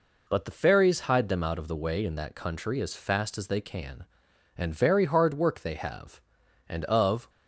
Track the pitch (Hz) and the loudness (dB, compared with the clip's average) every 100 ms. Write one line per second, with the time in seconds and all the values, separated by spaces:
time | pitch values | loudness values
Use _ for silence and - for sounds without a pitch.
0 | _ _ _ 101 - - 160 196 185 170 | _ _ _ -2 -2 0 4 6 4 2
1 | - 127 101 92 82 80 78 80 80 85 | 0 0 2 -2 0 -4 -4 -4 -2 -2
2 | 104 78 76 - 87 82 110 135 92 - | -2 -4 -8 -6 -6 -6 -4 -4 -4 -6
3 | - 101 107 - 98 101 - 95 71 62 | -2 0 0 -6 -4 -4 -4 -10 -8 -12
4 | - _ _ _ _ - 87 78 131 196 | -18 _ _ _ _ -6 -6 2 4 4
5 | 170 165 165 143 165 - - 78 76 58 | 4 4 2 2 -2 -2 -8 -6 -8 -8
6 | - - _ _ _ _ _ 82 - 113 | -16 -20 _ _ _ _ _ -6 2 4
7 | 98 113 - _ | 4 2 -6 _